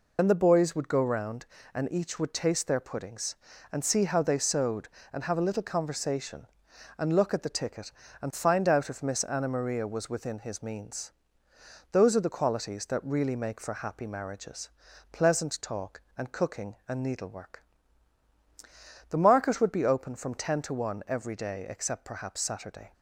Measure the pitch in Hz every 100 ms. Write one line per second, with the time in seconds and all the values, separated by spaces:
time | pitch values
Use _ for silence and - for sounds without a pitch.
0 | _ - 190 185 185 170 170 160 139 139
1 | 127 117 107 120 - - - 123 135 175
2 | 170 - 156 - 165 165 - 131 - 117
3 | 98 113 - - - - - 147 - 214
4 | 190 175 156 143 - 151 123 107 - -
5 | - 139 139 170 175 202 190 175 156 143
6 | 151 139 - 73 - _ _ - - -
7 | 156 165 202 196 147 - 120 - 101 -
8 | - - 139 - 170 180 180 147 143 131
9 | 139 131 - 139 135 127 123 120 107 110
10 | - 120 123 107 117 101 113 107 107 -
11 | - _ _ _ _ _ - - _ 185
12 | 233 220 170 - 139 113 - 101 - 127
13 | 135 143 135 123 113 110 - 107 110 -
14 | 110 101 98 98 - - - _ - -
15 | _ - 165 165 156 - - 107 92 -
16 | _ - 127 - 170 - 101 101 - 131
17 | 131 127 95 101 87 - _ _ _ _
18 | _ _ _ _ _ - - - - -
19 | - 156 190 254 262 - 214 190 123 135
20 | - 123 131 123 - 151 - 131 113 101
21 | - 127 117 107 107 98 - - - 120
22 | - 113 98 - - 104 107 101 104 _